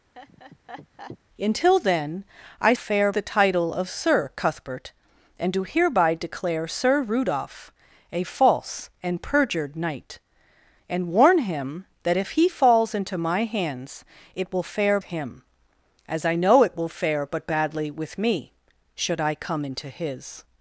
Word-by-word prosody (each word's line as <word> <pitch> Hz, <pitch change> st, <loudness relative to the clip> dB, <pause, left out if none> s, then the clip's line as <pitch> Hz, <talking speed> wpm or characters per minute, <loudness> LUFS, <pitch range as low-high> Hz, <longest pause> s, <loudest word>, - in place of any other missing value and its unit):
Until 345 Hz, -, +3 dB
then, 175 Hz, -, -1 dB, 0.4 s
I 220 Hz, +2 st, +6 dB
fare 205 Hz, -4 st, +1 dB
the 210 Hz, 0 st, -1 dB
title 185 Hz, -6 st, +2 dB
of 185 Hz, 0 st, -4 dB
Sir 315 Hz, -, +1 dB
Cuthbert, 155 Hz, -7 st, -4 dB, 0.5 s
and 180 Hz, +2 st, -2 dB
do 190 Hz, 0 st, -1 dB
hereby 245 Hz, -, +3 dB
declare 165 Hz, 0 st, -4 dB
Sir 260 Hz, -, +2 dB
Rudolph 250 Hz, +2 st, -3 dB, 0.4 s
a 175 Hz, +1 st, -2 dB
false 255 Hz, +5 st, +1 dB
and 175 Hz, -1 st, -3 dB
perjured 170 Hz, -, 0 dB
knight; 160 Hz, -5 st, -6 dB, 0.7 s
and 180 Hz, 0 st, -3 dB
warn 285 Hz, -, +7 dB
him 165 Hz, -, -5 dB, 0.2 s
that 175 Hz, 0 st, +2 dB
if 190 Hz, +1 st, -2 dB
he 330 Hz, +3 st, +4 dB
falls 230 Hz, -9 st, +4 dB
into 195 Hz, -2 st, -4 dB
my 170 Hz, +6 st, 0 dB
hands 155 Hz, -, -5 dB, 0.3 s
it 185 Hz, 0 st, -5 dB
will 185 Hz, -1 st, -2 dB
fare 205 Hz, +3 st, +1 dB
him, 155 Hz, -10 st, -8 dB, 0.7 s
as 160 Hz, +1 st, -4 dB
I 165 Hz, 0 st, +1 dB
know 205 Hz, +10 st, +7 dB
it 180 Hz, -7 st, +2 dB
will 165 Hz, 0 st, -2 dB
fare 155 Hz, -4 st, -2 dB
but 160 Hz, +3 st, -7 dB
badly 155 Hz, -1 st, -1 dB
with 155 Hz, +1 st, -9 dB
me 205 Hz, -, -2 dB, 0.4 s
should 170 Hz, -2 st, -2 dB
I 155 Hz, 0 st, 0 dB
come 150 Hz, -1 st, -5 dB
into 135 Hz, +1 st, -8 dB
his." 145 Hz, -3 st, -9 dB
180 Hz, 145 wpm, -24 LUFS, 160-215 Hz, 0.7 s, warn